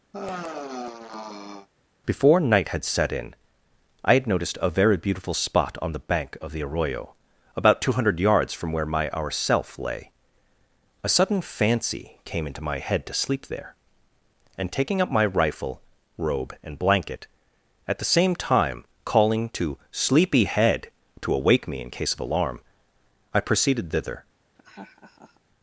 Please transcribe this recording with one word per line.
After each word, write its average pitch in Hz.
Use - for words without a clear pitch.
Before 143
night 110
had 80
set -
in, 60
I 113
had 131
noticed 90
a 90
very 95
beautiful 90
spot -
on 80
the 76
bank 82
of 85
the 76
arroyo, 71
about -
two 127
hundred 107
yards 92
from 82
where 78
my 78
ourself -
lay. 60
A 104
sudden 196
fancy -
came 82
into 71
my 73
head 82
to -
sleep -
there; -
and 92
taking 185
up 185
my 110
rifle, 80
robe, 71
and 76
blanket, 92
at -
the -
same 185
time 78
calling 110
to 76
"Sleepy 139
head" 104
to -
awake 73
me 69
in 62
case -
of -
alarm, 67
I 104
proceeded 113
thither. 65